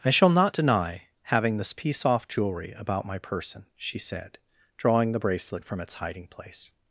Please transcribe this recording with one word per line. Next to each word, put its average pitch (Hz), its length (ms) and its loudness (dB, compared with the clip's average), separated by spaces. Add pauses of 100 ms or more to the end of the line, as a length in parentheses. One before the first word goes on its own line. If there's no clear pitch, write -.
"I 131 60 4
shall 180 200 6
not 180 240 4
deny 92 560 0 (140)
having 113 340 0
this 101 160 2
piece - 320 -2
off 123 220 2
jewelry 92 460 -4
about 98 320 -4
my 98 120 -6
person," - 580 -6
she - 240 -8
said, - 400 -4 (380)
drawing 117 340 2
the 113 80 -2
bracelet 92 440 -2
from 98 160 -8
its 87 160 -6
hiding 85 320 -10
place. - 440 -10 (200)